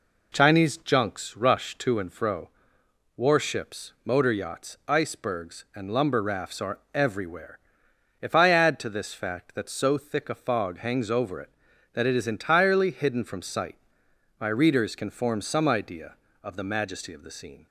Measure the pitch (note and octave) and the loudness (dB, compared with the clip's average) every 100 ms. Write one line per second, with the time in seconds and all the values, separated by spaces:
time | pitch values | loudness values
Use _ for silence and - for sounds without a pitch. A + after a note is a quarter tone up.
0 | _ _ _ - C#3+ D#3+ D#3+ - - C#3 | _ _ _ 4 6 8 4 0 2 2
1 | G#2+ - - G2 B2 A#2 - - - A2 | 2 -6 -14 0 2 2 -2 -4 -2 0
2 | F2+ - A2 F2+ D2+ _ _ _ _ _ | -2 -4 -2 -2 -8 _ _ _ _ _
3 | _ - B2+ D3 - G#2+ - - - _ | _ -2 2 2 2 -6 -8 -14 -16 _
4 | G#2+ C3 B2+ G#2 E2+ E2+ - - - D3+ | 0 2 2 0 -4 -10 -16 -16 0 0
5 | D#3+ - G#2+ F2 E2 - - G#2 G2 A#2 | 0 -4 -6 -6 -10 -18 -18 -12 -4 0
6 | D3+ B2 G2+ F#2+ F2 - G2 - _ C#3 | 2 2 0 -4 -6 -8 -8 -8 _ 0
7 | C#3+ G2 F2 E2 - - _ _ _ _ | 0 -2 -8 -10 -16 -20 _ _ _ _
8 | _ _ A#2+ D#3 F3+ E3+ E3 C3+ A#2+ G#2 | _ _ 2 4 6 6 4 2 -6 -6
9 | - - F#2+ F2+ - - - - C3+ C#3+ | -8 -8 -6 -8 -8 -10 -8 -2 0 0
10 | - D3 - A#2 - A#2+ F#2+ F2 A#2 B2+ | -2 -8 -6 -8 -2 0 -2 -4 -2 -2
11 | G#2+ A#2+ A2+ D#2+ C#2+ _ _ _ _ - | 0 0 0 -6 -12 _ _ _ _ -2
12 | B2 B2+ A2 G#2+ - E3 F#3+ F#3+ F#3+ C3+ | 2 2 0 -6 2 4 4 2 0 0
13 | C#3+ A#2+ G#2 F#2+ - - E2+ - _ _ | -2 -2 -6 -8 -6 -6 -6 -12 _ _
14 | _ _ _ _ A2 A2 D#3+ C3 G#2 - | _ _ _ _ -4 4 4 4 0 -4
15 | G#2 - A#2+ A2 - D#3 D#3 A2+ F#2 E2+ | -10 -4 -2 -2 -2 0 2 0 -2 -12
16 | D2 - _ _ G#2 F2+ F#2+ G#2+ G2+ F#2 | -14 -18 _ _ -12 -8 -4 -4 -4 -8
17 | - D#2 - - E2+ C#2 - | -12 -14 -16 -16 -16 -18 -20